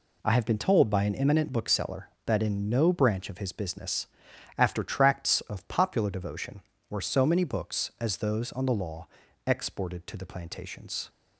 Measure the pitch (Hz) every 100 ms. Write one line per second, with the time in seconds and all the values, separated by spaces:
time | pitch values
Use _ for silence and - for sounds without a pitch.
0 | _ _ 113 113 110 107 - 196 117 101
1 | 104 92 139 156 151 123 - - - 87
2 | - _ - 107 107 101 101 120 170 175
3 | 127 98 - 92 98 - 95 - - -
4 | - _ - - - - 120 - 95 -
5 | 135 - - - - 104 _ - 185 -
6 | 104 95 85 76 - 98 _ _ _ 104
7 | - 139 135 175 170 98 - - - _
8 | 113 - 107 107 123 127 131 110 85 80
9 | 82 - _ _ - 127 - - 87 87
10 | - 92 90 90 85 - 82 - - -
11 | - _ _